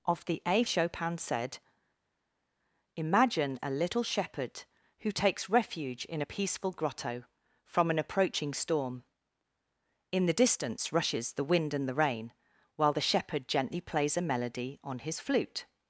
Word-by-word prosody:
Of 170 -1 0
the 170 -3 -2
A 200 +7 +5
Chopin 170 -4 0
said: 120 -5 -3 1.4
"Imagine 160 - +3
a - - -3
little 175 +12 0
shepherd - - -3 0.4
who 215 - -2
takes 195 -2 +1
refuge 155 - +1
in 160 -3 -5
a - - 0
peaceful 190 +3 -2
grotto 125 -7 -4 0.4
from 170 -2 +2
an 160 - +1
approaching 155 -4 +1
storm. 130 -3 -1 1.1
In 185 -1 +3
the 165 - +4
distance 230 - +3
rushes 150 -7 +1
the 140 - -2
wind 160 -2 +2
and 140 -2 -1
the 130 - -3
rain, 120 -7 +1 0.4
while 150 -1 +5
the 150 - -1
shepherd 145 -1 +1
gently 150 +5 0
plays 150 -3 0
a - - +2
melody 125 -3 -3
on 130 -3 -7
his 160 +2 -4
flute." 275 -3 -1
155 Hz, 145 wpm, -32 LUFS, 135-175 Hz, 1.4 s, A